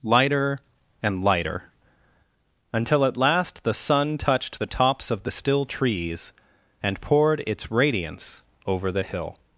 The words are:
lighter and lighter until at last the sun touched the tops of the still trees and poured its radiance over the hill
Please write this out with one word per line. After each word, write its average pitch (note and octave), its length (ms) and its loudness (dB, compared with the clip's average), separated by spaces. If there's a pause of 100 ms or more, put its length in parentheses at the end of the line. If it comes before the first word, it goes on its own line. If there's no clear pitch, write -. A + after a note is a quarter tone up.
lighter C#3 540 4 (460)
and F#2+ 200 0
lighter F2 480 0 (1000)
until C3+ 320 2
at B2+ 120 -2
last D#3 460 0
the A2+ 100 0
sun D3 440 0
touched - 440 -2
the G#2+ 80 -4
tops - 440 0
of G#2 120 -2
the - 80 -4
still C#3 340 -2
trees F2 680 -2 (500)
and G2 180 -2
poured D3+ 460 2
its - 240 -6
radiance A2 720 -2 (240)
over F#2+ 260 -2
the F#2+ 100 0
hill - 360 -6 (180)